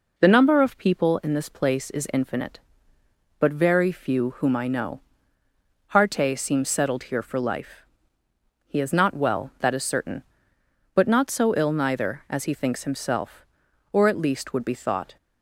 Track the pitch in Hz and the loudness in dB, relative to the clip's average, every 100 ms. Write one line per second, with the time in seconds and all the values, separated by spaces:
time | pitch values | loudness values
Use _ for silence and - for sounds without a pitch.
0 | _ _ 175 226 269 294 269 - 190 180 | _ _ 6 6 6 4 2 0 -2 2
1 | 165 165 156 147 - - 139 131 - 151 | 0 0 -2 -4 -4 -2 0 0 -4 -8
2 | 143 135 131 123 123 - _ _ _ _ | -4 -4 -2 -6 -8 -14 _ _ _ _
3 | _ _ _ _ 147 147 175 180 185 180 | _ _ _ _ 0 2 2 2 0 -4
4 | - 131 123 127 139 123 127 127 110 - | -4 -2 -2 -2 -2 0 -2 -4 -6 -10
5 | _ _ _ _ _ _ _ _ _ 202 | _ _ _ _ _ _ _ _ _ 2
6 | 202 - 139 135 - 139 135 - 139 131 | 2 0 -2 -2 -2 -2 0 -2 -2 -2
7 | - 123 - 135 120 80 - - _ _ | -4 -6 -4 -4 -2 -4 -10 -20 _ _
8 | _ _ _ _ _ _ _ 147 139 170 | _ _ _ _ _ _ _ -4 0 2
9 | 190 143 139 98 - _ 131 131 - 127 | 0 2 0 0 -6 _ -2 -2 -4 -6
10 | - - _ _ _ _ _ _ _ - | -6 -12 _ _ _ _ _ _ _ 0
11 | 190 233 269 - 226 180 151 156 135 131 | 4 2 0 0 0 2 0 0 -2 -2
12 | 101 135 _ 139 - 143 131 120 - 139 | -4 -6 _ -6 -6 -4 -4 -4 -6 -6
13 | - 117 - - _ _ _ _ _ 202 | -4 -4 -6 -14 _ _ _ _ _ 2
14 | 208 - 151 131 - 131 117 101 - 95 | 2 2 -2 -4 -4 -4 -4 -4 -2 -4
15 | - - _ _ | -6 -20 _ _